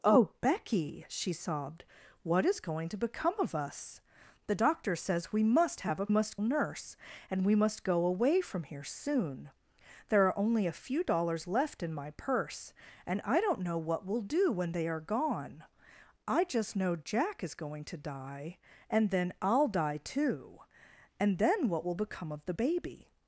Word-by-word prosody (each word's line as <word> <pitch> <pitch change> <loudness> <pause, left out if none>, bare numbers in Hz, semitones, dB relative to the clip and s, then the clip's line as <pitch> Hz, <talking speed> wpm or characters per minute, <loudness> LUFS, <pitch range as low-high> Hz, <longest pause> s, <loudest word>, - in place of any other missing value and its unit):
"Oh, 215 +2 +8
Becky!" 235 - 0
she 185 - -2
sobbed, 160 -2 -5 0.4
"what 170 +2 +3
is 390 +4 +3
going 165 -1 -4
to 210 - -6
become 235 - 0
of 390 - 0
us? - - -6 0.5
The 210 - +1
doctor 230 - +2
says 170 0 -2
we 215 0 +3
must 295 +9 +4
have 155 - -2
a 200 - -1
must 215 0 +2
nurse, 260 +8 -1 0.3
and 190 0 0
we 210 +2 +6
must 215 0 +2
go 175 -2 +3
away 240 - +4
from 185 - -6
here 140 0 -11
soon. 155 - -3 0.6
There 200 -3 +7
are 185 - +1
only 210 -1 +2
a 165 - -5
few 300 +7 -1
dollars 165 - 0
left 245 - 0
in 165 -1 -3
my 145 -1 -7
purse, 255 - -3 0.3
and - - -1
I - - +3
don't 385 - +1
know 170 -2 -2
what 165 +2 -2
we'll 215 +4 -2
do 345 - +3
when 180 -3 -2
they 165 -2 -1
are 160 -1 -3
gone. 225 - -2 0.6
I 350 - +4
just 235 - -2
know 185 -3 +1
Jack 235 - -1
is 175 -6 -6
going 150 -1 -8
to 175 - -9
die, 140 +2 -9 0.3
and 220 -1 +4
then 180 -1 +1
I'll 255 +10 +4
die, 155 -7 0
too, 280 - -3 0.6
and 200 -3 +2
then 355 - +4
what 165 -1 -2
will 175 0 -1
become 180 -5 -5
of 150 0 -10
the 180 - -3
baby?" 270 - -2
190 Hz, 180 wpm, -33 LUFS, 165-235 Hz, 0.6 s, Oh